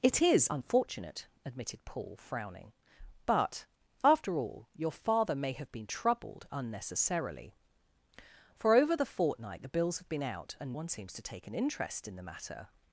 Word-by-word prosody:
"It 255 +4 +6
is 345 0 +8
unfortunate," 150 - 0 0.2
admitted - - -8
Paul, - - -9
frowning. - - -9 0.5
"But, - - +2 0.4
after 280 - +7
all, 115 -2 -5
your 160 0 -2
father 225 -2 +2
may 135 -1 -2
have 145 -1 -10
been 110 -3 -10
troubled 235 - -1
unnecessarily. 120 -8 -1 1.0
For 220 0 +6
over 300 +7 +7
the 285 - +1
fortnight 140 - -2
the 135 - -10
bills 170 +4 0
have 180 - -21
been 150 -3 -3
out 130 -4 -6
and 135 -4 -6
one 155 +5 -6
seems 105 - -5
to - - -9
take - - -10
an - - -10
interest 270 - -2
in 100 - -10
the 90 - -12
matter." 85 - -11
155 Hz, 165 wpm, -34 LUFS, -, 1.0 s, is